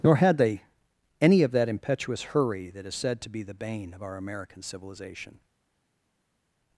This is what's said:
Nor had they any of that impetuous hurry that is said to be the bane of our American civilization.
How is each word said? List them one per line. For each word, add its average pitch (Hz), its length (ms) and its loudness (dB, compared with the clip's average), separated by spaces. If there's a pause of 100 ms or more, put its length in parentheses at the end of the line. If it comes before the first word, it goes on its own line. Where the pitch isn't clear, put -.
Nor 151 140 8
had 175 200 6
they 110 260 2 (560)
any 175 240 8
of 127 80 0
that 120 180 2
impetuous 117 540 -6
hurry 101 480 -2
that 95 140 -16
is 95 100 -12
said 123 280 -6
to - 80 -14
be 110 140 -10
the 98 100 -14
bane 104 400 -10
of 90 80 -18
our 95 140 -10
American 95 480 -12
civilization. 95 760 -14 (1400)